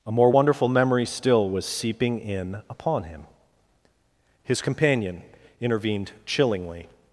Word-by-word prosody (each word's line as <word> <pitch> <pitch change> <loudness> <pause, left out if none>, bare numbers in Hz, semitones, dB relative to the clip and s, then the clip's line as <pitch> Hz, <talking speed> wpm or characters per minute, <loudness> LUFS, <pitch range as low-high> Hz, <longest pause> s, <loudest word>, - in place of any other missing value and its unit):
A 110 - -8
more 120 +2 +6
wonderful 140 -1 +4
memory 125 -1 +3
still 115 -4 +2
was 95 -1 -3
seeping 120 0 -2
in 100 -1 -7
upon - - -3
him. 80 -2 -16 1.2
His 125 - -1
companion 135 - 0 0.4
intervened 110 -3 -2
chillingly. 90 - -1
115 Hz, 120 wpm, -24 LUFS, 95-125 Hz, 1.2 s, more